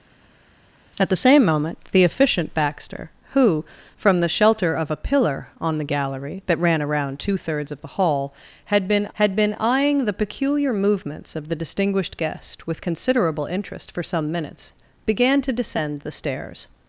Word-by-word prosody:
At 195 - +3
the 185 - +3
same 265 +6 +8
moment 160 -2 0
the 185 -1 +6
Efficient 180 - +2
Baxter, 150 +1 -3 0.2
who, 220 - +4 0.3
from 190 -4 +4
the 170 - +2
shelter 210 -2 +3
of 160 -1 -3
a - - -1
pillar 250 - 0
on 160 -1 -1
the 150 - -3
gallery 140 +4 -4
that 170 -3 +2
ran 165 -3 +3
around 145 -2 -2
two 200 +5 -1
thirds 150 -4 -5
of 145 0 -10
the 160 - -12
hall, 140 -5 -1 0.3
had 205 -2 +2
been 205 0 +1
had 210 -2 +2
been 210 0 +2
eyeing 275 +4 +2
the 210 - 0
peculiar 275 +7 -1
movements 200 -7 -2
of 155 -1 -8
the 165 - -2
distinguished 195 +4 -2
guest 160 -1 -6
with 165 -1 -5
considerable 165 - 0
interest 190 +2 -6
for 175 - -5
some 165 -3 -1
minutes, 165 -3 -6 0.3
began 245 +6 +4
to 265 0 -2
descend 155 - -3
the - - -8
stairs. - - -5
175 Hz, 170 wpm, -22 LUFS, 155-210 Hz, 0.3 s, same